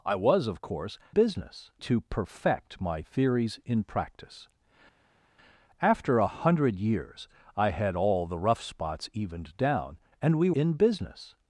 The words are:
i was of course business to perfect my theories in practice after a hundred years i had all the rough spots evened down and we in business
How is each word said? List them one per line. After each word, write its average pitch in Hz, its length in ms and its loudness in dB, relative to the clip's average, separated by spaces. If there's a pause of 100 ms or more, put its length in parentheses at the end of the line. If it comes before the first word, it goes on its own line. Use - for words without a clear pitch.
i 101 100 0
was 123 320 2
of 92 140 -6
course 85 360 -8 (120)
business - 680 0
to 117 220 0
perfect - 800 -4
my 82 200 -4
theories 123 640 -2
in 113 180 0
practice - 640 -8 (1300)
after 135 380 4
a 101 80 4
hundred 147 500 2
years 101 520 -2 (260)
i 104 160 2
had 92 240 -2
all 90 320 0
the 85 120 -6
rough 110 220 0
spots - 520 -8
evened 85 440 -8
down 104 420 -4 (220)
and 156 160 2
we 180 140 2
in 160 240 0
business 180 600 0 (140)